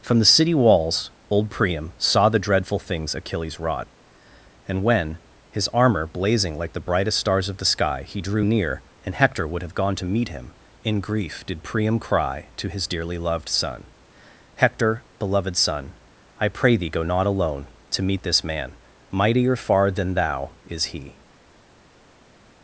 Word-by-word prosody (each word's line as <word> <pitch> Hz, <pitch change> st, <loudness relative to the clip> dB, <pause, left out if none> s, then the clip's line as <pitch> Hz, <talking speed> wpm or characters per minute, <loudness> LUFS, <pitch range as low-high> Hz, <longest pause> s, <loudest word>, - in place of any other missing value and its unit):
From 120 Hz, -, +2 dB
the 110 Hz, -, +4 dB
city 160 Hz, -, +9 dB
walls 110 Hz, -, +4 dB, 0.2 s
old 105 Hz, +1 st, +1 dB
Priam 85 Hz, -6 st, -2 dB
saw -, -, +5 dB
the 110 Hz, 0 st, +3 dB
dreadful 95 Hz, 0 st, 0 dB
things 80 Hz, -6 st, -4 dB
Achilles 80 Hz, -1 st, -7 dB
wrought. -, -, -4 dB, 0.8 s
And 95 Hz, 0 st, -3 dB
when, 85 Hz, -9 st, +1 dB, 0.3 s
his 100 Hz, -1 st, -1 dB
armor 120 Hz, -9 st, +3 dB
blazing 90 Hz, -1 st, 0 dB
like 85 Hz, -1 st, -6 dB
the -, -, -6 dB
brightest 95 Hz, +3 st, +1 dB
stars 95 Hz, -2 st, +1 dB
of 100 Hz, -2 st, -7 dB
the -, -, -7 dB
sky, -, -, +2 dB
he 105 Hz, -, -9 dB
drew 100 Hz, +3 st, -1 dB
near, 105 Hz, -4 st, +1 dB, 0.2 s
and -, -, -5 dB
Hector 80 Hz, -, +2 dB
would 85 Hz, +2 st, -6 dB
have 90 Hz, -1 st, -11 dB
gone 100 Hz, 0 st, 0 dB
to -, -, -5 dB
meet 110 Hz, +5 st, -1 dB
him, 70 Hz, -7 st, -13 dB, 0.3 s
in 105 Hz, -2 st, -1 dB
grief 105 Hz, -3 st, -5 dB
did 80 Hz, -, -8 dB
Priam 110 Hz, +2 st, 0 dB
cry -, -, -2 dB
to -, -, -5 dB
his 95 Hz, -4 st, -3 dB
dearly 85 Hz, 0 st, -5 dB
loved 85 Hz, -1 st, -3 dB
son: -, -, -1 dB, 0.7 s
"Hector, 110 Hz, 0 st, +2 dB, 0.2 s
beloved 95 Hz, -3 st, -1 dB
son, 75 Hz, -6 st, +1 dB, 0.5 s
I -, -, +2 dB
pray 120 Hz, -3 st, +3 dB
thee 85 Hz, -5 st, -4 dB
go 80 Hz, -, -2 dB
not 90 Hz, +3 st, 0 dB
alone 80 Hz, -9 st, -1 dB, 0.2 s
to -, -, 0 dB
meet 95 Hz, 0 st, -1 dB
this 90 Hz, 0 st, +4 dB
man; 80 Hz, -1 st, -6 dB, 0.3 s
mightier 125 Hz, +6 st, +3 dB
far 100 Hz, -3 st, +3 dB
than 95 Hz, -1 st, -3 dB
thou 90 Hz, -, -2 dB
is 80 Hz, -1 st, -2 dB
he." 75 Hz, -3 st, -12 dB
95 Hz, 170 wpm, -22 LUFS, 85-105 Hz, 0.8 s, city